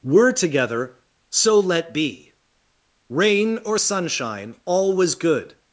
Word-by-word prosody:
We're 220 - +5
together. 130 - -1 0.4
So 220 -2 +5
let 170 -4 -1
be. 150 -3 -4 0.8
Rain 205 - +2
or 215 +1 -1
sunshine, 135 - -2
all 190 +2 +1
was 180 -3 +2
good 165 -1 -2
175 Hz, 115 wpm, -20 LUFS, 135-205 Hz, 0.8 s, We're